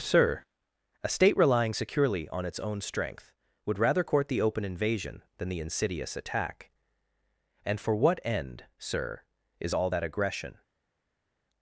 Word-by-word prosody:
Sir, 475 -1 +4 0.6
a - - -1
State 190 +2 +6
relying 120 -4 +5
securely 110 - 0
on 90 0 -4
its 90 - -5
own 105 -1 -4
strength - - -5 0.3
would 105 - -1
rather 115 - +4
court 145 -3 +2
the 130 - +1
open 110 -1 +1
invasion 105 +3 -2
than 90 - -5
the 90 -2 -4
insidious 80 +1 -3
attack. - - -4 0.9
And 105 +1 -1
for 110 +1 +1
what 165 +11 +4
end, 70 - -3 0.2
sir, - - -4 0.4
is - - -2
all 90 - +2
that 85 -2 -1
aggression? 95 +4 -3
105 Hz, 145 wpm, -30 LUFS, 90-120 Hz, 0.9 s, State